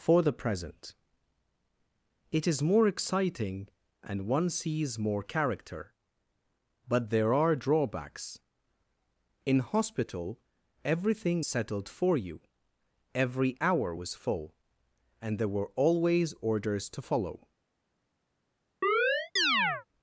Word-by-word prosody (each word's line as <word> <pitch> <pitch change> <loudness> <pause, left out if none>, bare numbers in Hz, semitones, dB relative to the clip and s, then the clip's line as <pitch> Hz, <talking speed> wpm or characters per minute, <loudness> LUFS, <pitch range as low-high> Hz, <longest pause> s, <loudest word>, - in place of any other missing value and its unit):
"For 170 +2 +7
the 150 -3 +2
present. 95 -9 -6 1.4
It 155 +1 0
is 150 -4 +2
more 210 +7 +6
exciting, 120 - -1 0.3
and 100 -2 -6
one 145 - +1
sees 155 -7 -2
more 105 -2 -1
character. 100 - -4 0.9
But 120 -3 0
there 110 +2 +3
are 160 +3 +4
drawbacks. 130 - -2 1.1
In 135 0 +4
hospital 210 - -2 0.4
everything 175 0 0
settled 110 -8 -3
for 180 -1 +1
you 90 - -5 0.7
every 130 0 +1
hour 165 - +1
was 90 +1 -6
full, 75 0 -5 0.7
and 110 -1 -3
there 105 -3 -1
were 100 0 -2
always 170 +2 +3
orders 105 -2 -1
to - - -9
follow. - - -3
130 Hz, 100 wpm, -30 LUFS, 105-165 Hz, 1.4 s, For